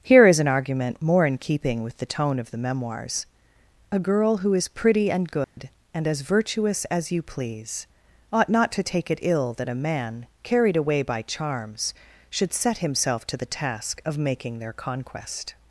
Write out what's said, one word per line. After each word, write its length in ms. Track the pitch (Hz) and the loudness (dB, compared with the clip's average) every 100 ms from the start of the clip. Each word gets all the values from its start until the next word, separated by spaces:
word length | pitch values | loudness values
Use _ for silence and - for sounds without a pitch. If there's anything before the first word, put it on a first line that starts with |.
Here 220 | - 254 | 10 10
is 140 | 214 156 | 12 8
an 80 | 147 | 4
argument 500 | 131 131 131 123 - | 2 0 -2 -2 -2
more 280 | 156 180 151 | 2 4 4
in 100 | 131 | 0
keeping 460 | - 147 135 117 | -2 -2 0 -2
with 160 | 113 - | -6 -8
the 80 | 123 | -8
tone 320 | - 147 135 | -2 -2 -2
of 100 | 113 | -4
the 80 | 113 | -6
Memoirs: 720 | 127 131 120 110 120 - - _ _ _ _ _ _ | -4 -4 -6 -8 -8 -8 -10 _ _ _ _ _ _
A 80 | 196 | -2
girl 380 | 180 202 214 220 | 0 2 2 2
who 180 | 196 | 2
is 120 | 185 - | 0 -2
pretty 440 | - 226 214 202 | 2 2 4 2
and 180 | 180 180 | 0 -2
good, 400 | 156 135 - 135 _ _ | -2 -4 -8 -18 _ _
and 140 | 165 156 | -4 -2
as 140 | 147 | -2
virtuous 640 | 139 202 220 220 208 196 | 2 0 2 -2 -2 -2
as 260 | - 175 160 | -4 -4 -2
you 100 | 175 | -4
please, 640 | - - 120 110 110 - - _ _ _ _ | -4 -8 -8 -8 -10 -12 -14 _ _ _ _
ought 160 | 226 - | 0 2
not 220 | 220 233 | 2 2
to 120 | - | -2
take 280 | 185 175 - | -2 -2 -2
it 80 | 160 | -2
ill 320 | 175 160 127 | 2 2 0
that 160 | 113 123 | -4 -6
a 140 | 123 | -4
man, 420 | 151 156 113 117 120 _ | -2 -2 -4 -10 -14 _
carried 340 | - 240 226 | -2 2 4
away 280 | 165 147 147 | 2 2 0
by 180 | 131 117 | 0 -4
charms, 720 | - - 151 127 107 110 - - - - _ | -6 -6 -4 -6 -8 -8 -8 -8 -20 -20 _
should 220 | - 185 | -4 -2
set 260 | - 240 220 | 0 -2 0
himself 480 | 160 135 143 117 - | -2 0 -2 -2 -4
to 100 | - | -8
the 80 | |
task 560 | - - 143 113 - - | -8 -6 -4 -4 -8 -8
of 140 | - 147 | -6 -2
making 400 | 143 127 123 117 | -2 -4 -8 -8
their 160 | 113 | -10
conquest. 800 | - - 127 127 - - - - - _ | -10 -8 -8 -8 -14 -12 -12 -12 -16 _